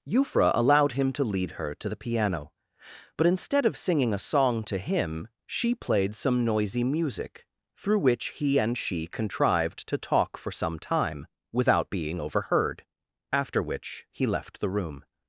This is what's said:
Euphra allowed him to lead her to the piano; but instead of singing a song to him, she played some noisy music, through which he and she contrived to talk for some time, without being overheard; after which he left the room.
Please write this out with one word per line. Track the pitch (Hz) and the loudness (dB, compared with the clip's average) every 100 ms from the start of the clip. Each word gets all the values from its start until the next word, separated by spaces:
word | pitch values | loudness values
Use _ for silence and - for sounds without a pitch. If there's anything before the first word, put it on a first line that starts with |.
| - | 0
Euphra | 220 277 113 90 | -2 0 2 4
allowed | - 120 147 143 | 4 4 4 4
him | 120 135 | 0 -2
to | 123 | 0
lead | 123 98 87 | 0 0 -2
her | - 76 | -4 -6
to | 73 101 | -4 -6
the | |
piano; | 104 120 113 104 87 73 _ _ _ - - - - | -6 -2 0 2 0 -6 _ _ _ -20 -20 -16 0
but | 170 | 2
instead | 185 - 285 247 | 2 0 0 0
of | 139 | 0
singing | - 160 123 | 0 2 2
a | 101 - | 0 0
song | 147 131 117 | 2 2 0
to | 107 95 | -2 -4
him, | 98 185 87 80 85 _ - | -2 -2 -2 -4 -8 _ -10
she | - 233 240 | -4 -2 -2
played | - 107 98 107 | 0 2 2 0
some | 135 123 117 | 0 2 2
noisy | 107 104 120 123 | 2 0 0 0
music, | 151 160 92 67 - _ _ _ _ | 0 -2 -4 -8 -10 _ _ _ _
through | 196 214 | 0 4
which | 143 120 - | 4 2 -4
he | - 147 139 | -2 2 2
and | 110 120 | 2 -2
she | - 85 82 | -2 -4 -4
contrived | - 110 - 139 87 82 - - | -4 -4 0 2 4 0 -4 -6
to | 143 | -6
talk | - 135 - - | 0 2 2 -4
for | 104 | -8
some | - 85 82 | -2 -2 -4
time, | - 165 95 76 - _ _ | -2 0 0 -4 -12 _ _
without | 120 127 92 85 | 0 4 2 2
being | 95 78 85 | -2 -2 -4
overheard; | 76 104 - 170 80 71 _ _ _ _ _ | -2 -2 0 0 0 -4 _ _ _ _ _
after | 139 135 113 | -4 0 -2
which | 76 69 - - _ | -2 -4 -6 -14 _
he | - 123 | -2 0
left | 82 - - | 0 -4 -6
the | 98 | -2
room. | 101 85 69 - _ | -2 -4 -8 -16 _